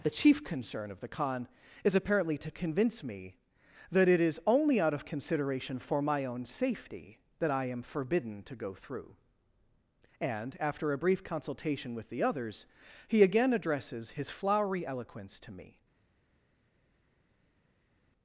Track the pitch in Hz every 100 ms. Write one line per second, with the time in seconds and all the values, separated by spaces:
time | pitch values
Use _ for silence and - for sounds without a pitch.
0 | - - 294 285 - 143 117 - 107 95
1 | 120 - 139 127 123 - - - 202 185
2 | 190 202 165 151 160 - 175 156 226 -
3 | 135 98 92 - _ _ _ - - 180
4 | 185 175 165 147 - 254 302 240 160 147
5 | - 151 - 156 139 131 - 127 - 147
6 | 143 147 135 123 120 - 262 214 - 101
7 | 85 - _ _ 160 135 127 123 - 151
8 | 127 170 117 101 98 117 104 95 - 123
9 | - 104 _ _ _ _ _ _ _ _
10 | _ _ 151 107 120 - 147 - 151 139
11 | 170 185 - 160 - 131 160 139 123 117
12 | 107 123 233 151 117 - - _ - -
13 | - 220 190 214 262 226 165 143 - 120
14 | 113 - 135 - 196 208 202 190 156 131
15 | 113 117 95 - - 92 - _ _ _
16 | _ _ _ _ _ _ _ _ _ _
17 | _ _ _ _ _ _ _ _ _ _
18 | _ _